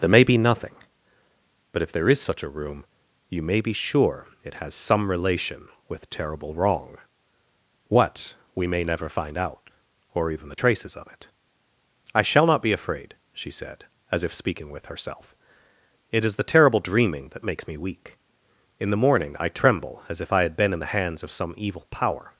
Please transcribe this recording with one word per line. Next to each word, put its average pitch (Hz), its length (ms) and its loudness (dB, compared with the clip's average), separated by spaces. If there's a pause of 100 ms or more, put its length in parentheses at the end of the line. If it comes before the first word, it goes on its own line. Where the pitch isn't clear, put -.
"There 85 80 2
may 113 140 10
be 123 140 6
nothing. 117 380 0 (960)
But 82 120 -2
if - 80 -4
there 85 180 2
is 143 100 4
such - 240 -4
a 71 60 -10
room, 73 360 -8 (440)
you 87 140 -4
may 95 180 2
be 113 100 -4
sure 107 560 0 (160)
it - 120 -14
has 76 180 -10
some 104 380 2
relation 90 580 -2 (180)
with - 220 -12
terrible 76 440 -8
wrong 82 440 0 (920)
what, - 480 2 (200)
we 92 100 0
may 87 200 0
never 82 240 -2
find 76 280 -4
out, 87 320 -6 (440)
or 82 180 0
even 78 180 -8
the 73 60 -14
traces - 420 0
of - 120 -14
it." - 200 -20 (880)
"I 110 60 6
shall 156 240 4
not 160 160 4
be 110 100 0
afraid," 80 440 -4 (180)
she - 160 -12
said, - 360 -12 (260)
as 87 140 -2
if 85 100 -6
speaking 82 340 -6
with 71 180 -14
herself. - 480 -12 (760)
"It 113 140 2
is 107 100 -2
the - 80 -2
terrible 135 380 6
dreaming 87 480 0
that - 160 -14
makes 85 220 -6
me 80 100 -10
weak. - 420 -10 (600)
In 101 120 -2
the 104 120 2
morning 90 360 2
I 85 100 -2
tremble - 600 -2
as 82 120 -8
if 87 120 -4
I 92 100 4
had 82 140 -2
been 101 160 0
in 82 80 -6
the 76 140 -8
hands 87 300 -4
of - 80 -12
some 85 240 -6
evil 101 340 -8
power." - 500 -4